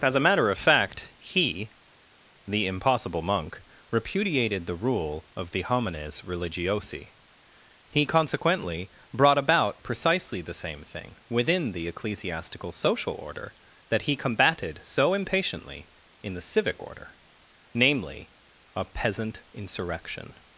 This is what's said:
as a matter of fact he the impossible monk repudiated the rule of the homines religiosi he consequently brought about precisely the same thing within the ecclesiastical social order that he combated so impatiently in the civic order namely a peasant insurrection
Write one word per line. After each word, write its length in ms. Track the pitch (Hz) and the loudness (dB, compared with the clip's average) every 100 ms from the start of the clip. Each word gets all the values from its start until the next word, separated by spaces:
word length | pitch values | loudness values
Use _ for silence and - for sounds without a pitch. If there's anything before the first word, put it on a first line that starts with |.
as 140 | 135 | 4
a 120 | 131 156 | 4 4
matter 220 | 196 110 | 6 4
of 80 | 95 | 4
fact 540 | - 143 101 - - - | 6 6 4 -4 -12 -18
he 540 | - 185 156 82 107 - - - - - - - - | -4 0 0 -2 -8 -12 -20 -20 -20 -20 -20 -16 -4
the 220 | 104 95 | 0 0
impossible 540 | 95 131 123 95 82 | 2 2 2 0 -2
monk 380 | 82 101 80 - - - - | 0 0 -2 -12 -18 -20 -2
repudiated 800 | 117 - 190 208 147 113 98 85 | -2 0 -2 0 0 0 -2 -4
the 80 | 85 | -2
rule 480 | 120 113 78 78 - | 0 0 -2 -6 -10
of 160 | - 90 | -10 -4
the 120 | 95 | -4
homines 600 | 87 123 110 78 76 - | 0 0 0 -4 -8 -8
religiosi 840 | 92 87 87 85 87 104 - 73 73 - - - - - - - - | -6 -4 -4 -2 -2 0 -2 -8 -14 -20 -20 -20 -20 -20 -20 -20 -2
he 160 | 147 147 | 0 4
consequently 840 | 165 156 151 165 180 90 82 95 - - | 2 2 0 0 0 -2 -6 -8 -14 -10
brought 240 | 117 143 143 | 4 6 6
about 460 | 139 165 107 - | 4 4 4 -2
precisely 600 | - 117 165 180 - 101 | -4 0 2 2 0 -6
the 120 | 85 | -4
same 300 | 85 85 73 | -6 -6 -8
thing 320 | - - 87 - - | -12 -14 -14 -20 -2
within 440 | 117 123 180 139 | 0 2 2 0
the 160 | 90 82 | -2 -4
ecclesiastical 840 | - 110 101 92 82 - - 90 | -4 -4 -2 -4 -6 -6 -8 -8
social 440 | - 156 233 - | 0 0 2 -2
order 380 | - 76 73 - - - - - | -4 -8 -8 -12 -14 -20 -20 -2
that 140 | 113 | 0
he 120 | - | 0
combated 640 | 139 135 113 139 165 85 76 | 0 0 4 4 4 -8 -6
so 320 | - - 143 | -2 2 4
impatiently 760 | 196 190 190 190 85 - 69 - - - - | 2 0 -2 -2 -6 -10 -14 -16 -20 -20 -10
in 120 | 104 | -8
the 140 | 90 - | -4 0
civic 320 | - 190 - | 0 0 -4
order 360 | - - - - - - - - - | -10 -12 -16 -18 -20 -20 -20 -20 -6
namely 560 | 117 131 143 78 107 95 - - - - | 4 4 4 -2 -10 -14 -20 -20 -20 -8
a 100 | - | -6
peasant 580 | 95 - 117 101 110 - - | -4 0 0 0 -4 -6 -16
insurrection 800 | 107 98 - 87 82 - - - - - | -10 -6 -4 -4 -6 -8 -12 -14 -18 -20